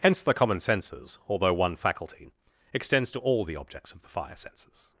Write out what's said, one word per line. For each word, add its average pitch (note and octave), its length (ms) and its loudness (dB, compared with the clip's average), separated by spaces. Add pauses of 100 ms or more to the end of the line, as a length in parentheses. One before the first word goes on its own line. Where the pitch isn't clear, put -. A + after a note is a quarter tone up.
Hence F#3+ 220 4
the C#3 100 4
common A2 260 4
senses, - 680 -4
although F#2+ 260 2
one F2 220 2
faculty, - 560 -6 (420)
extends C3 380 0
to C3 80 -6
all A#2+ 260 2
the D#2+ 100 -6
objects - 360 -12
of E2+ 100 -20
the - 60 -20
fire - 280 -6
senses. - 540 -16 (120)